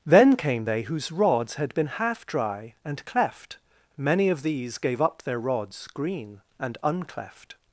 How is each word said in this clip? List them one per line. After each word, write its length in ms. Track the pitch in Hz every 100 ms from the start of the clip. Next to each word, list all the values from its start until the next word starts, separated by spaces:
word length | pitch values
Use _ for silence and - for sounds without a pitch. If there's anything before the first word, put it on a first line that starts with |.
Then 300 | - 175 262
came 300 | 254 147 120
they 200 | 110 110
whose 280 | 107 160 -
rods 440 | 160 202 120 117
had 200 | - 143
been 240 | - 151 -
half 260 | 226 226
dry, 500 | - 147 107 101 113 _
and 200 | 151 143
cleft: 540 | - 247 175 - - - _ _ _ -
many 320 | 139 185 196
of 140 | 160
these 360 | 156 147 123 110
gave 220 | 135 120
up 240 | 160 -
their 160 | - 123
rods 480 | 123 123 101 - -
green, 520 | - 151 185 104 101 _ _
and 220 | 131 113
uncleft. 720 | 151 175 170 - 98 - - - _